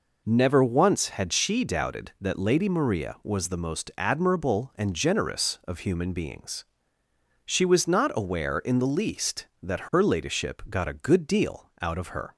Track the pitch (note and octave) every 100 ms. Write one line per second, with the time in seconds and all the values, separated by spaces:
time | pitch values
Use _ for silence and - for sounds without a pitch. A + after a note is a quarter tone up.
0 | _ _ - A#2 B2+ C#3 C3 B2 G3 E3
1 | - - F#2 - - A3+ A#3+ D#2+ C2 A1+
2 | - _ F#2+ E2 G2 D3 G3+ E3+ C3+ F2+
3 | A#1+ - - G2+ F2 F2+ E2 D#2+ - -
4 | G2 C#3+ F#3 F3+ D3 G2+ C3 - G2+ E2
5 | D3+ G3+ D2 - - - - E2+ G2 E2+
6 | F2+ F2+ D2+ G1+ - - - _ _ _
7 | _ _ _ _ - - F3+ F3+ - F3+
8 | D4 - F#2+ E2+ C#2 D2+ - B2+ B2+ D3+
9 | G#3 - - - - _ E2+ F2 - E3
10 | G3+ F2 - - C2+ - - F#2+ E2 D2
11 | - F#3 D3 G#3 D3+ - _ _ E2+ E2
12 | F2 - -